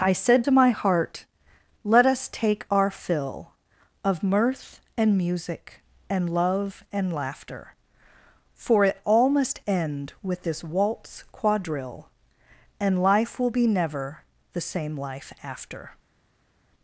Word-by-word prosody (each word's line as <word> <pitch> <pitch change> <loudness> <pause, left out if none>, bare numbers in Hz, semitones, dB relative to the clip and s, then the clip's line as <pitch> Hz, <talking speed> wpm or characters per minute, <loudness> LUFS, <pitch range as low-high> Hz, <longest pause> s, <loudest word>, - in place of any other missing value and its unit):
I 190 0 +4
said 240 +5 +4
to 275 - +1
my 260 -1 +7
heart, 190 -6 -1 0.6
"Let 235 +4 +7
us 265 0 +1
take 215 -2 -1
our 200 0 +4
fill 155 -8 -5 0.5
Of 195 -3 0
mirth 210 +7 0 0.2
and 220 -3 +3
music 175 -2 -5 0.3
and 185 -3 -1
love 185 +3 -1
and 190 -3 -2
laughter; 140 -2 -8 0.8
For 215 -4 +3
it 195 0 +1
all 230 +5 +5
must 280 -3 0
end 155 -8 -3
with 180 -1 -4
this 160 -2 -4
waltz 195 +7 -3
quadrille, 170 - -3 0.7
And 190 -2 +1
life 210 +6 +3
will 245 -1 0
be 240 0 +2
never 155 -8 -2 0.3
the 175 -2 -4
same 155 -4 -5
life 135 -1 -9
after. - - -11
195 Hz, 130 wpm, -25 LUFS, 170-220 Hz, 0.8 s, my